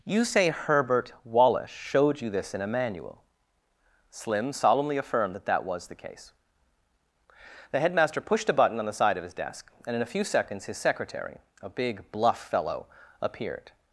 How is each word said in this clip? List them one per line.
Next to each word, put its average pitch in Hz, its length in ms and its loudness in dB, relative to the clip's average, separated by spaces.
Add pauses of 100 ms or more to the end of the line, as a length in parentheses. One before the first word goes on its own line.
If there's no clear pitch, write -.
"You 220 200 2
say 190 240 4
Herbert 127 640 2 (100)
Wallace 120 460 4
showed 143 520 2
you 117 80 -6
this 98 240 -4
in 95 80 -6
a 98 60 -4
manual?" 104 560 -6 (840)
Slim 113 420 -4
solemnly 139 460 2
affirmed 107 380 -2
that 98 100 -12
that 87 180 0
was 90 240 -8
the - 80 -16
case. - 360 -18 (1400)
The 135 80 -2
headmaster 165 400 2
pushed 220 300 0
a 190 40 0
button 117 260 4
on 107 60 -4
the 107 80 -4
side 104 240 2
of 87 60 -6
his 87 100 -12
desk - 380 -10 (160)
and 120 80 -4
in 117 60 0
a 117 40 0
few 104 180 -4
seconds 101 420 -2
his 110 120 -10
secretary, - 640 -4 (220)
a 101 80 -12
big, 110 420 -6
bluff 107 280 2 (100)
fellow, 78 380 -2 (340)
appeared. - 500 -8 (220)